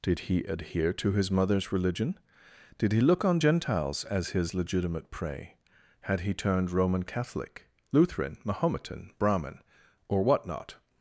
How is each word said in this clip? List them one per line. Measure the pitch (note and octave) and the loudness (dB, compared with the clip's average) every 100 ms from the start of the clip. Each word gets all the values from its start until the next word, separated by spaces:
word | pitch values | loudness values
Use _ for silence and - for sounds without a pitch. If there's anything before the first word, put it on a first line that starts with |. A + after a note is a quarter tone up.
"Did | - E2+ - | 0 0 0
he | F2+ | -2
adhere | - E2 E2 E2+ E2 | 0 -6 -4 -2 0
to | F2+ G#2 | 0 0
his | G2+ F#2 | 0 2
mother's | F#2+ F#2+ G2 - | 2 2 0 0
religion? | F#2+ F#2 F2+ A#2+ - _ _ - - - - | 0 0 0 -4 -4 _ _ -20 -20 -20 -2
Did | G#2+ | 2
he | G#2+ | 4
look | C3+ F3+ | 4 4
on | G3 F3 | 2 4
Gentiles | D3+ E3 - F#2+ C#2+ C#2+ | 4 2 0 -2 -2 -6
as | - G2 E2+ | -2 -2 0
his | F#2+ E2+ | -2 0
legitimate | F2+ E2+ F#2 F2 E2 - | -2 0 0 0 -4 -8
prey? | - E2 C2+ - _ _ _ _ _ | -8 -8 -8 -12 _ _ _ _ _
Had | - F#2+ | -4 -2
he | G2 | -2
turned | F#2+ G#2 F#2 F2+ | -2 0 0 2
Roman | F2+ F#2 F#2 | 2 2 0
Catholic, | F2+ A#2+ B2 - - - _ _ _ | -2 -6 -6 -8 -10 -14 _ _ _
Lutheran, | C#3 F3 - C#2 - | 4 4 2 -6 -6
Mahometan, | G#2+ F#2+ C3+ - - - - _ | -6 -2 -2 -2 -8 -12 -14 _
Brahmin, | G#2 F#2+ C#2 - _ _ _ _ - | 2 2 -2 -12 _ _ _ _ -2
or | G2 | 0
what | G#2 C#3+ | 2 2
not? | F#2 D#2+ - - _ _ | 0 -10 -10 -20 _ _